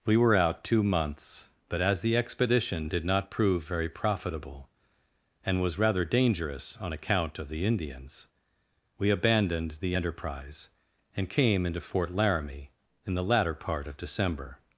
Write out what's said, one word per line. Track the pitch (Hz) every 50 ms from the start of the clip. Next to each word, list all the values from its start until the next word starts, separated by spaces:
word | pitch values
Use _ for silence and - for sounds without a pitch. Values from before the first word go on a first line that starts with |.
| _
We | 110 107
were | 113 120 117 107
out | 95 87 82 85 - -
two | - 117 110
months, | 104 101 95 82 78 73 73 - - - - - - _ _ _ _ _
but | - 85
as | 90 98 98 85
the | 95 113 113
expedition | 120 117 - - - 123 110 123 120 - - 98 80 78
did | 76 90 85 80
not | 90 95 98 95 -
prove | - - 110 98 92 87 80
very | - 90 85 82
profitable, | 80 - - - 107 101 90 - 90 80 78 78 71 69 69 67 _ _ _ _ _ _ _ _ _ _ _ _ _ _ _ _
and | 95 92 92
was | 90 90 80
rather | 87 107 110 101 92 90
dangerous | 78 - 123 131 123 101 80 85 73 69 67 - - -
on | - 101 87
account | 78 78 - - 104 92 82 78 -
of | - 78 73
the | 78 78 90
Indians, | 107 117 95 80 71 67 65 65 65 - - - _ _ _ _ _ _ _ _ _ _ _ _ _ _
we | - 98 101
abandoned | 101 92 - 113 113 110 104 87 85 82 80 78 76
the | - 92 90 90
enterprise | 92 87 85 78 - - 80 71 69 69 71 73 - - - _ _ _ _ _ _ _ _ _
and | - 95 -
came | - - 135 117 101 92 90
into | 87 82 85
Fort | - - - 95 87 82 90
Laramie | 98 110 104 92 80 73 69 67 69 69 - _ _ _ _ _ _ _
in | 104 90
the | 90 90
latter | 98 120 113 92 82 78
part | - - - 82 73 71
of | 76 73
December. | - - - - - 98 90 82 71 69 69 69 _ _ _ _